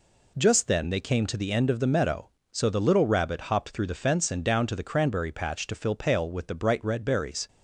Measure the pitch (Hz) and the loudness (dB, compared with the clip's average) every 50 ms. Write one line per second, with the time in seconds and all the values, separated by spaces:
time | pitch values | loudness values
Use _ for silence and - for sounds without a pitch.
0 | _ _ _ _ _ _ _ 135 135 208 240 - - - 101 85 78 85 92 98 | _ _ _ _ _ _ _ 2 4 4 4 4 2 2 0 0 2 0 -2 -2
1 | - - 127 117 110 98 - 101 101 95 104 117 131 131 127 117 131 127 139 170 | 0 0 0 0 2 0 -2 -4 -2 0 2 2 2 2 0 0 0 0 2 2
2 | 139 85 73 - - _ _ _ _ _ - - - 110 95 104 101 131 190 202 | 2 2 0 -2 -6 _ _ _ _ _ -4 0 0 2 2 2 2 4 4 4
3 | 156 107 107 92 85 76 85 - - - 110 101 - - - - 104 92 87 - | 4 4 4 2 2 0 -2 -6 -2 0 0 0 0 -4 -6 -4 -4 -4 -4 -2
4 | - 131 156 180 - - 92 90 85 113 113 113 120 113 104 90 90 - - 147 | 0 0 0 0 -2 -2 -4 -2 0 0 2 2 0 -2 -4 -6 -6 -2 0 0
5 | 156 143 107 90 85 80 - - 90 78 78 - - - - - - 110 104 - | 0 2 0 -2 -4 -4 -4 -4 -6 -4 -4 -6 -6 -8 -8 -4 -2 -2 -2 0
6 | - 156 127 90 82 85 87 90 - - 90 82 104 110 120 - - 107 113 117 | 0 0 0 0 0 -2 -4 -6 -6 -6 -6 0 2 2 2 2 0 -4 -4 -2
7 | 107 120 131 101 78 65 - - - - _ _ | -2 -2 0 0 -2 -4 -6 -10 -10 -10 _ _